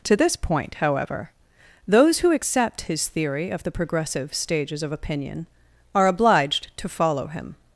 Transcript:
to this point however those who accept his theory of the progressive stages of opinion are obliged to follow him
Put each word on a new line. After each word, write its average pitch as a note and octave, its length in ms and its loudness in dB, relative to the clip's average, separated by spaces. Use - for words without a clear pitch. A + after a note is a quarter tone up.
to G#3+ 120 4
this D#4 200 2
point - 400 -4
however C#3+ 560 -4
those C#4 320 6
who F4 120 4
accept B3+ 500 0
his - 260 -4
theory D#3 420 -4
of F3+ 140 -6
the F3 80 -4
progressive D#3 640 -4
stages D3+ 500 -4
of D3 80 -6
opinion D3+ 560 -6
are F#3+ 140 4
obliged F3+ 680 2
to F#3+ 120 -8
follow D#3 380 -2
him - 280 -12